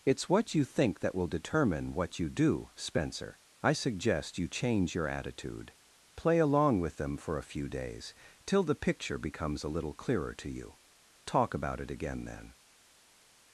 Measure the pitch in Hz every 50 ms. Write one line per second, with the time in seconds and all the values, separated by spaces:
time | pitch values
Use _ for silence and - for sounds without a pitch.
0 | _ 135 131 - - - 170 208 226 - - 160 135 - - - 147 104 85 -
1 | - 92 - 92 90 80 90 80 - - - 156 147 107 82 71 65 65 67 85
2 | 87 - - - 87 73 67 - 156 151 92 65 57 - - - - - - -
3 | 151 - - - - 53 - - _ _ _ _ - 123 151 - - 139 107 87
4 | - 113 95 76 69 - - - 87 78 - - - 123 117 101 90 80 - 90
5 | 80 71 69 69 67 65 64 - - 65 57 55 55 - - _ _ _ _ _
6 | _ _ _ - - 160 170 165 160 147 139 143 151 147 120 92 85 78 - -
7 | 76 71 71 69 - - 80 69 67 - - 78 71 65 67 65 64 60 57 57
8 | - - - - - - - _ - - 190 196 190 147 143 - - 185 165 -
9 | - - - - 117 78 - - 85 76 73 69 - 76 76 82 78 76 71 -
10 | - - 131 90 71 60 58 - - 73 64 64 60 53 - _ _ _ _ _
11 | _ _ _ _ _ - - 139 117 - - 80 76 69 65 64 69 64 69 -
12 | 82 71 65 62 57 57 57 55 55 55 - _ _ _ _ _ _ _ _ _
13 | _ _ _ _ _ _ _ _ _ _